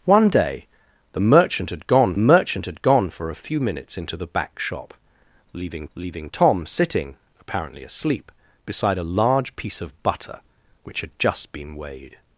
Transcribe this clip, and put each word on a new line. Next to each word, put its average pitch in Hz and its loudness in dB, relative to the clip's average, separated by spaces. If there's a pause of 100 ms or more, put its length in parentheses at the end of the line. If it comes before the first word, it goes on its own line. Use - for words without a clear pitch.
One 208 6
day, 80 0 (460)
the - -4
merchant 113 4
had 80 -10
gone 123 4
merchant 120 4
had 82 -10
gone 123 2
for 82 -6
a 78 -8
few - -6
minutes 92 -4
into 82 -8
the 82 -8
back - -4
shop, - -8 (600)
leaving 85 -8
leaving 85 -8
Tom 101 2
sitting, 76 -2 (240)
apparently 69 -8
asleep, - -4 (360)
beside 101 0
a 87 -4
large 117 2
piece - -8
of - -12
butter, - -4 (440)
which - -10
had 92 -10
just - -2
been 73 -10
weighed. 69 -12 (200)